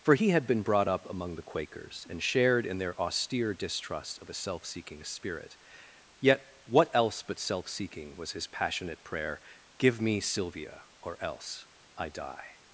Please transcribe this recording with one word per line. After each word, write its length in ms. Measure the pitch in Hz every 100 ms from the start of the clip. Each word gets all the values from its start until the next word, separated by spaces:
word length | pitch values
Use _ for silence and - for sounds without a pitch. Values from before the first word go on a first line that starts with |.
For 140 | -
he 160 | 143 208
had 180 | 170 123
been 140 | 113
brought 260 | 104 104 98
up 220 | 92 -
among 260 | 92 90 82
the 60 |
Quakers, 640 | - 80 76 80 76 - -
and 140 | 85
shared 420 | - 131 127 123 104
in 120 | 92
their 220 | 92 87
austere 540 | 87 - - 127 110
distrust 640 | 92 90 - - 78 - -
of 100 | -
a 40 |
self 320 | - 98 87 -
seeking 380 | 87 - 76
spirit; 540 | - - 104 82 - - - - - - - -
yet 260 | 131 135 - - -
what 280 | 123 165 120
else 260 | 113 -
but 160 | - 98
self 300 | - 92 -
seeking 480 | - 95 - 73 71
was 160 | 80
his 160 | 82 -
passionate 560 | - 85 - 90 78
prayer, 380 | - 85 78 71 - - - -
'Give 220 | 127 117
me 200 | 113 104
Sylvia, 640 | - - 90 82 71 78 - -
or 200 | 87 85
else, 440 | 90 67 - - - - - -
I 120 | 80
die?' 500 | - 69 64 - - -